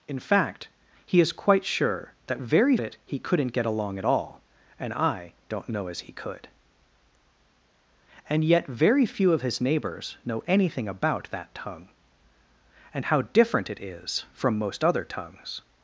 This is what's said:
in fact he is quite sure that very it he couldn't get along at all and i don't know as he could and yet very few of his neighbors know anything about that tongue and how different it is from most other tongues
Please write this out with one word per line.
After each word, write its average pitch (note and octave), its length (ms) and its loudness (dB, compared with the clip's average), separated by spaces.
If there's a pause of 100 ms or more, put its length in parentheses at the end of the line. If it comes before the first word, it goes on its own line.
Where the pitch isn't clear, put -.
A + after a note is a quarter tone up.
in C#3 120 -6
fact D3+ 500 2 (360)
he F3+ 140 4
is E3 120 4
quite G3 340 2
sure F#2+ 480 -2 (140)
that B2 120 -4
very F#3 420 4
it A2 240 -8
he C#3 140 -6
couldn't C3 340 0
get A2+ 140 0
along G#2 320 -2
at F#2+ 60 -6
all G#2+ 380 -2 (360)
and A#2 140 -6
i G2+ 420 -4 (140)
don't G#2 200 -6
know G#2 180 -4
as F2 140 -8
he - 120 -18
could - 360 -12 (1800)
and D#3 140 2
yet E3 240 4
very F3+ 380 4
few F#3+ 280 2
of C3+ 100 0
his B2+ 180 -2
neighbors A2+ 640 -2
know A#2 220 -4
anything E3+ 420 0
about G2 420 -2
that F2+ 220 -10
tongue F2 360 -12 (1040)
and C3+ 120 -4
how C#3+ 160 2
different F3 460 2
it G#2 120 -8
is F2 520 -10
from A2+ 240 0
most G#2+ 280 -4
other D3+ 180 0
tongues - 600 -12 (200)